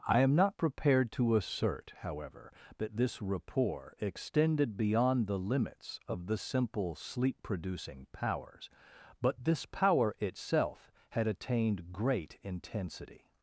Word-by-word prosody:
I 120 Hz, -, +6 dB
am 135 Hz, +2 st, +6 dB
not 195 Hz, +4 st, +5 dB
prepared 135 Hz, -6 st, +3 dB
to 115 Hz, -3 st, +3 dB
assert, 105 Hz, -, -1 dB
however, -, -, -9 dB, 0.3 s
that 110 Hz, 0 st, -4 dB
this 125 Hz, -1 st, 0 dB
rapport 95 Hz, -2 st, -2 dB
extended 150 Hz, -8 st, +1 dB
beyond 115 Hz, +2 st, +3 dB
the 100 Hz, -1 st, -1 dB
limits 120 Hz, +7 st, -2 dB
of 90 Hz, 0 st, -5 dB
the 110 Hz, -, +1 dB
simple 105 Hz, -7 st, -1 dB
sleep 130 Hz, +8 st, -2 dB
producing 90 Hz, -8 st, -6 dB
powers, -, -, -4 dB, 0.5 s
but 125 Hz, -, +1 dB
this 165 Hz, +2 st, +1 dB
power 170 Hz, -, +3 dB
itself 100 Hz, -3 st, -1 dB, 0.2 s
had 115 Hz, -1 st, 0 dB
attained 110 Hz, -4 st, 0 dB
great 105 Hz, -, -1 dB
intensity. 95 Hz, -1 st, -8 dB
115 Hz, 125 wpm, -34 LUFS, 100-130 Hz, 0.5 s, I